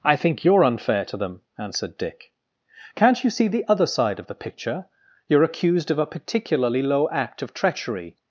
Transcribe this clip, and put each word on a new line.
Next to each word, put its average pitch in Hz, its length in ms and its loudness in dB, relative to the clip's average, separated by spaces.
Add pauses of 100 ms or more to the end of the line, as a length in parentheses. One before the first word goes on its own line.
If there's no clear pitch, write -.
'I 147 120 4
think 160 280 -2
you're 185 200 6
unfair 113 420 2
to - 120 -10
them,' 92 240 -6 (160)
answered 98 400 -8
Dick. - 340 -8 (640)
'Can't 247 280 2
you 254 60 2
see 220 180 0
the 202 200 -2
other 196 180 2
side 104 340 -2
of 87 80 -16
the - 80 -12
picture? - 500 -8 (420)
You're 147 160 6
accused 170 480 0
of 151 80 2
a 151 60 0
particularly 131 760 -2
low 139 280 0
act 135 320 -4
of 127 120 -10
treachery. 98 640 -4 (140)